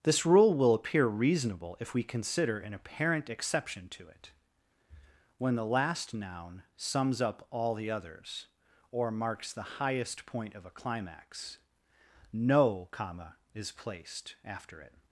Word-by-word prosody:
This 155 0 +4
rule 195 +5 +10
will 130 -6 +6
appear 140 +6 +3
reasonable 110 - 0
if 115 - -9
we 120 -2 +1
consider 115 +2 -1
an 105 0 -11
apparent 155 - -1
exception 100 -4 -3
to - - -14
it. - - -21 1.1
When 125 -1 +1
the 115 -1 -2
last 135 +8 0
noun 90 -4 -10
sums 135 -3 0
up 105 - -2
all 115 -1 -1
the 110 0 -5
others, 85 -7 -8 0.4
or 120 -2 -1
marks 110 -1 -4
the 110 - -9
highest 125 +3 -3
point 110 -4 -8
of 100 -3 -16
a 90 - -16
climax, 105 - -8 0.7
no 115 -5 +4
comma 85 -5 -9 0.2
is 105 -2 -7
placed - - -11
after - - -12
it. - - -21
115 Hz, 145 wpm, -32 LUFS, 105-130 Hz, 1.1 s, rule